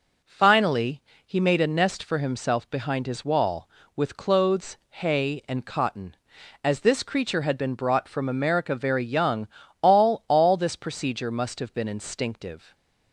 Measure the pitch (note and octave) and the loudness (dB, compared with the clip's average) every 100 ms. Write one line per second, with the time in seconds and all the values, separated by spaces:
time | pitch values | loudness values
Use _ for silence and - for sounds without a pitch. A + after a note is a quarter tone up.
0 | _ _ _ - G3 G#3+ G3+ B2+ A#2+ D3 | _ _ _ 4 6 6 4 2 0 -4
1 | _ _ _ F#3 F3+ E3+ D#3 D#3 F#3+ - | _ _ _ 0 2 4 2 2 0 -2
2 | - D#3 C#3 B2 - A#2+ - C#3 B2 C3+ | -6 -2 -2 -2 0 -2 -2 -8 -4 -4
3 | B2+ A#2+ C#3+ D3+ G#2 E2+ - _ _ - | -4 -6 -2 0 0 -2 -12 _ _ -4
4 | C#3+ - - F#3+ F#3+ F#3+ - - _ - | -4 -4 0 2 2 0 -4 -18 _ -6
5 | F3 C#3+ C#3 D3 - B2+ - D#3 A#2+ G2+ | -2 0 -2 -6 -6 -6 -4 -2 -2 -4
6 | F#2 - _ - - - C#3+ C#3 G#3+ C4 | -14 -16 _ -20 -20 -4 -2 2 2 2
7 | - C#4 B3 F3 D3 C3+ C3+ B2 B2+ B2+ | -4 -4 -2 -2 -2 -2 -4 -2 0 0
8 | - - C3+ B2+ D3 F3 - C3 C3+ C3 | 0 -6 -4 -2 0 -2 -2 -4 -2 -2
9 | A#2+ C#3+ E3+ A2 G#2+ - - _ F3+ G3+ | -2 0 0 -2 -6 -14 -20 _ 4 6
10 | A3 A3+ _ D3+ E3+ F#3 E3+ - E3 - | 4 0 _ 4 4 4 0 -4 -10 -6
11 | C3+ A#2+ A#2+ A#2 B2 - B2 - A2 G#2 | -4 -4 -4 -4 -6 -6 -8 -4 -4 -6
12 | - - A#2+ A2+ F#2 D#2+ - _ _ _ | -10 -6 -6 -6 -12 -12 -18 _ _ _
13 | _ | _